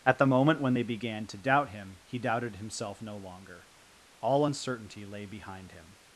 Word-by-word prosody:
At 130 0 +6
the 140 - +6
moment 135 +4 +5
when 130 -2 +2
they 120 -1 +2
began 110 -2 -6
to 105 - -12
doubt 140 +7 +3
him, 95 -3 -14
he 125 - -7
doubted 115 -2 -2
himself 100 0 -9
no 105 -2 -11
longer, 90 -3 -17 0.5
all 140 +2 +4
uncertainty 125 -8 -4
lay 105 +1 -12
behind 95 -3 -15
him. 85 -2 -21
110 Hz, 185 wpm, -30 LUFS, 95-130 Hz, 0.5 s, At